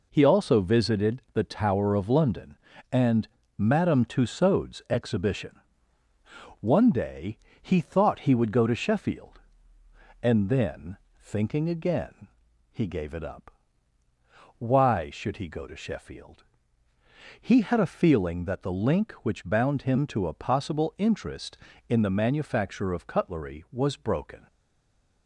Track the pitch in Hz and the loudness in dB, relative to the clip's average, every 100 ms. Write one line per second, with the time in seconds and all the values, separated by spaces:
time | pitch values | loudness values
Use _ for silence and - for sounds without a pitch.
0 | _ - 139 196 - 113 90 117 113 107 | _ 4 6 4 4 2 4 2 2 0
1 | 107 131 _ 113 101 - 107 95 101 101 | 0 -2 _ -4 -4 -2 0 0 2 0
2 | 95 139 143 82 - - _ - _ 127 | 2 2 2 -2 -10 -20 _ -20 _ 0
3 | 123 113 - _ _ - 104 147 180 139 | 2 2 -2 _ _ -2 0 2 2 2
4 | 113 - 113 - 185 147 65 - - 110 | 2 0 -2 2 2 2 -4 -14 -6 -6
5 | - 101 98 101 - _ _ _ _ _ | -4 -2 -2 -4 -10 _ _ _ _ _
6 | _ _ _ - - - 104 160 247 120 | _ _ _ -20 -20 -8 2 6 6 4
7 | 71 65 92 - _ _ - 185 - 185 | -4 -6 -10 -10 _ _ 0 0 2 2
8 | 202 - 139 120 117 120 113 117 - 214 | 2 2 2 2 2 2 0 0 -2 -2
9 | - 82 - - _ _ _ _ _ _ | -2 -8 -12 -20 _ _ _ _ _ _
10 | - - 120 113 98 135 98 65 78 101 | -20 -2 2 2 2 0 0 -4 -16 -16
11 | _ _ - 107 107 151 165 170 175 151 | _ _ -8 -4 -2 -2 -2 -2 -2 -2
12 | - - 202 _ _ _ _ - 101 85 | -6 -14 -20 _ _ _ _ -6 -6 -4
13 | 76 80 78 64 - _ _ _ _ _ | -8 -10 -10 -14 -20 _ _ _ _ _
14 | _ _ _ - - _ 117 135 131 101 | _ _ _ -20 -20 _ 0 4 4 2
15 | 76 - 117 - 87 - 67 76 - 80 | -4 -8 -8 -8 -10 -10 -14 -14 -12 -12
16 | - - - - _ _ _ _ _ _ | -12 -20 -20 -20 _ _ _ _ _ _
17 | _ - - - - 247 190 233 175 - | _ -20 -20 -20 2 4 4 0 0 2
18 | 175 123 90 87 87 90 98 92 113 175 | 4 4 2 -4 -6 -6 -4 -2 0 0
19 | 220 - 117 - 87 110 131 143 - 131 | -2 -6 -6 -6 -2 0 0 -2 0 -2
20 | 147 113 85 - - 131 - 151 156 - | -2 -4 -4 -6 -2 -2 -2 -4 -4 -2
21 | 208 214 85 69 - - - - _ 117 | 0 0 -4 -10 -14 -18 -20 -20 _ 0
22 | 101 98 113 147 143 123 95 - 95 87 | 2 0 0 -2 -2 -4 -4 -4 -4 -4
23 | - - - 82 71 69 - 120 143 - | -4 -4 -4 -8 -10 -14 -14 -4 -4 -2
24 | - 82 - - _ _ _ _ _ _ | -4 -4 -4 -20 _ _ _ _ _ _
25 | _ _ | _ _